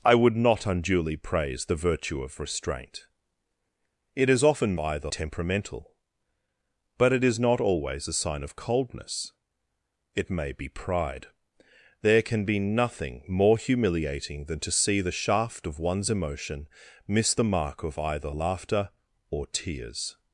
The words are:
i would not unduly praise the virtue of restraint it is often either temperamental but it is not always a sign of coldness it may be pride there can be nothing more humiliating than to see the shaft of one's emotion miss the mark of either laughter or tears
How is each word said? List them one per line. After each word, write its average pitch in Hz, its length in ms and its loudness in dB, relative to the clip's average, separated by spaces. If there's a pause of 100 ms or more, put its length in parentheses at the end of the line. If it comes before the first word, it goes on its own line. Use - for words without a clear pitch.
i 120 120 8
would 117 200 6
not 117 300 4
unduly 87 500 0
praise 73 500 -4
the - 100 0
virtue 78 480 -2
of 64 160 -12
restraint - 640 -8 (1080)
it 135 160 4
is 127 120 4
often 135 360 4
either 76 300 -2
temperamental 85 880 -6 (1040)
but 127 160 6
it 127 100 2
is 117 140 4
not 120 200 4
always 73 480 0
a 82 60 -6
sign 73 300 -4
of 71 120 -10
coldness - 760 -4 (840)
it 98 140 -4
may 76 240 -4
be 67 160 -10
pride 80 600 -4 (760)
there 110 180 6
can 107 240 -2
be 104 140 0
nothing 101 680 -2
more 98 300 6
humiliating 78 880 0
than 78 160 -6
to - 100 -6
see 101 300 0
the 90 180 -4
shaft 113 460 -2
of 78 140 -8
one's 92 320 -2
emotion 76 580 -4 (400)
miss 107 240 2
the 113 180 2
mark 78 320 -2
of 80 160 -6
either 76 300 -4
laughter 90 640 -2 (400)
or 71 160 -6
tears - 720 -8 (160)